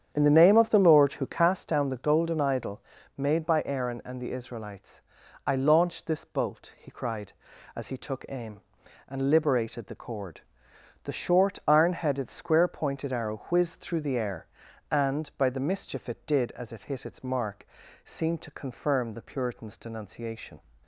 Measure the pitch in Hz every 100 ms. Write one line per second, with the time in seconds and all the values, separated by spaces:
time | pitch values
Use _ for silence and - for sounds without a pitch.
0 | _ - 147 151 180 214 220 208 185 151
1 | 143 - 131 - 170 190 - 151 143 127
2 | 151 156 165 160 139 131 117 101 _ -
3 | - - 139 165 160 160 - 135 123 120
4 | - 127 123 127 120 120 107 101 - -
5 | _ _ - - - 135 135 160 175 -
6 | - 160 - 143 113 113 - - - -
7 | 123 110 101 _ - - - - 113 131
8 | - 135 - 131 113 104 _ _ - -
9 | _ 135 135 156 156 127 113 - 110 -
10 | - 110 95 - _ _ _ - - _
11 | - - - 175 196 - - 151 170 180
12 | 160 135 127 - - 160 175 - 143 139
13 | 135 123 107 107 - 175 175 - - 165
14 | 147 127 104 87 - _ - - _ 147
15 | 139 143 156 _ 131 131 139 190 - 143
16 | - 113 - 147 120 - 120 113 - 135
17 | 120 - 127 127 107 - - - - -
18 | - - 160 170 - - 135 - 151 135
19 | 117 110 - - 123 - 110 - 117 113
20 | 104 - 117 113 - 76 _ _